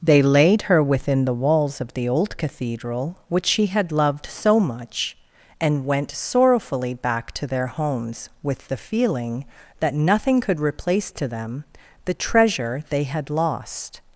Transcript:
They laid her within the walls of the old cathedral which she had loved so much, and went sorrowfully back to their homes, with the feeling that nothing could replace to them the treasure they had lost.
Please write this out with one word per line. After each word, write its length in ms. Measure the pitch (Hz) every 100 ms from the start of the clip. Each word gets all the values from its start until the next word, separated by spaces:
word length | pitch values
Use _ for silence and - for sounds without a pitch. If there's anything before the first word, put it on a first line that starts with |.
They 180 | 156 147
laid 400 | 139 143 165 214
her 180 | - 170
within 440 | 143 139 - 135
the 80 | 127
walls 460 | 120 135 156 147 -
of 140 | 120
the 160 | - 123
old 260 | 135 208 -
cathedral 800 | 147 - 120 117 120 120 147 180 _
which 160 | 175
she 220 | - - 208
had 240 | 202 175
loved 340 | 151 147 143
so 340 | - - 214 220
much, 560 | 175 117 120 - - - _ _ _ _
and 240 | 151 147
went 280 | 135 143 143
sorrowfully 840 | - - 247 262 247 - 131 123
back 380 | 123 123 117 -
to 140 | - 139
their 200 | 127 127
homes, 600 | - 151 127 117 113 - _
with 260 | 143 131 -
the 80 | 131
feeling 680 | - 220 240 131 120 117 139 - - -
that 160 | 151
nothing 460 | 147 156 214 269 254
could 200 | 233 160
replace 500 | 147 - - 196 -
to 140 | - 135
them 380 | 113 113 127 - - - -
the 100 | -
treasure 680 | 175 - 226 226 - 117 131 -
they 140 | 143
had 260 | 139 151 143
lost. 680 | 151 165 117 - - - - _